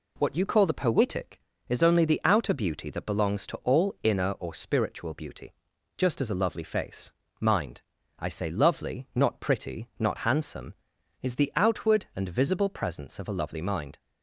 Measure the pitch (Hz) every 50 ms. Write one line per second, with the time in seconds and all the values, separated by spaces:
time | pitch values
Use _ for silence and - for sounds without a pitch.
0 | _ _ _ - 147 123 - 156 190 - - 220 202 165 151 - - 123 113 160
1 | 247 - - - - _ - _ _ _ _ _ _ - 123 123 165 170 175 170
2 | 165 151 156 - - 156 196 226 - - 175 127 110 87 76 - - 76 - -
3 | - - 104 101 104 101 101 101 - - - - _ 123 131 160 190 202 - _
4 | - 110 104 95 92 95 98 - 92 85 - - - _ 147 131 113 - _ -
5 | - 80 76 - 78 71 - - - - _ _ _ _ _ _ _ _ _ -
6 | 180 180 - - 131 107 101 92 95 90 - 87 78 - - 98 - - - -
7 | - - _ _ _ _ _ _ 110 110 107 87 73 65 - - _ _ _ _
8 | _ _ _ _ 87 90 - - 92 80 82 98 135 170 151 - 78 71 67 113
9 | 131 _ _ 123 139 113 - _ - - 135 - - - 65 80 117 _ _ _
10 | 110 104 - - - 113 127 151 147 - - 65 60 73 - _ _ _ _ _
11 | _ _ _ _ - 127 120 - 147 139 _ 151 185 226 220 - - 220 214 208
12 | - _ _ 98 98 92 87 123 139 139 185 175 202 196 _ - - 92 - -
13 | 71 - - - 92 - 101 90 78 - - 80 82 101 101 85 73 71 - _
14 | _ _ _ _